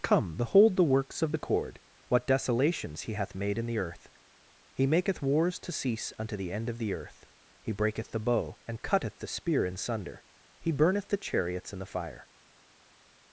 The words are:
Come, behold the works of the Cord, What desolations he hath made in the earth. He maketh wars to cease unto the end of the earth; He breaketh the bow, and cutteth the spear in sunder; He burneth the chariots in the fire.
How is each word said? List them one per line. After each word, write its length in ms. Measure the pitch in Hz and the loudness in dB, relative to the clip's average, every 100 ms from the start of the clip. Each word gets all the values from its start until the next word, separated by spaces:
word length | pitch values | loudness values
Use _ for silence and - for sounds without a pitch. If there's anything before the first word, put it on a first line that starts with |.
Come, 340 | - 196 95 | 4 2 2
behold 420 | 78 123 196 214 185 | -2 4 8 8 6
the 60 | |
works 380 | 165 135 135 - | 4 4 2 -4
of 120 | 156 | -2
the 80 | 151 | -2
Cord, 420 | - 98 69 - _ _ - | 0 0 0 -10 _ _ 0
What 200 | 123 - | 0 4
desolations 760 | 135 - 120 147 175 82 78 | 0 2 2 2 0 -8 -8
he 120 | - | -6
hath 200 | 104 98 | -4 -4
made 240 | 95 101 101 | -2 -2 -2
in 80 | 117 | -2
the 120 | 113 | -2
earth. 300 | 87 90 - _ _ _ _ _ _ | -4 -8 -20 _ _ _ _ _ _
He 140 | - 135 | 0 2
maketh 340 | 160 - - | 4 2 -2
wars 380 | 139 147 170 - | 2 2 2 -2
to 120 | - | -8
cease 400 | - 131 113 - - | -4 -4 -4 -6 -8
unto 200 | 110 98 | -6 -4
the 160 | 92 | -4
end 160 | 101 117 | -4 -4
of 100 | 117 | -4
the 140 | 110 | -2
earth; 340 | 87 73 - - _ _ _ | -2 -6 -16 -20 _ _ _
He 120 | - | -6
breaketh 400 | 104 107 110 - | 0 0 0 -4
the 80 | 110 | -2
bow, 380 | 113 117 78 - | 0 0 0 -8
and 180 | - 113 | -10 -8
cutteth 360 | - 190 110 - | 0 0 0 -8
the 80 | 101 | -10
spear 380 | - - 147 | -6 0 0
in 120 | 92 92 | 0 -2
sunder; 460 | - 113 82 60 _ _ _ _ | -4 -4 -6 -12 _ _ _ _
He 100 | 165 | -4
burneth 380 | 139 160 202 - | 2 2 2 -2
the 80 | 202 | -4
chariots 560 | - 104 87 90 - | 0 -2 -2 -4 -6
in 80 | 92 | -10
the 120 | 92 | -6
fire. 360 | 92 82 60 - _ _ _ _ _ _ _ _ _ _ | -6 -6 -10 -18 _ _ _ _ _ _ _ _ _ _